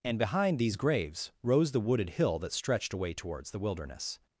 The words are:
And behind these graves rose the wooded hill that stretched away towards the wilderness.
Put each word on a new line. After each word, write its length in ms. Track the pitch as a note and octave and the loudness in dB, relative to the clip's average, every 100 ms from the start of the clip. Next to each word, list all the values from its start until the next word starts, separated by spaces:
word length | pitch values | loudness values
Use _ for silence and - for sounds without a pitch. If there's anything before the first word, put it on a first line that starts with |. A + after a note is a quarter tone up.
And 140 | B2 A2+ | -2 0
behind 400 | A2 F#3 G3 D3 | 2 2 2 4
these 200 | A#2 G2+ | 2 2
graves 540 | C#3 C3+ D2+ D#2+ - _ | 2 2 0 -6 -12 _
rose 300 | A#2+ C3+ D#3+ | 4 4 4
the 60 | B2+ | 2
wooded 320 | G#2+ B2 F2 | 2 2 0
hill 280 | - C#3+ D#2+ | 0 0 0
that 140 | F2 | -2
stretched 400 | - - A#2 - | -4 0 -2 0
away 200 | F#2+ F2+ | -4 -4
towards 380 | D#2+ F2 D2+ C#2 | -4 -6 -8 -8
the 80 | G2+ | -4
wilderness. 600 | G#2 E2+ C#2+ B1 - - _ _ | -2 -2 -6 -8 -8 -10 _ _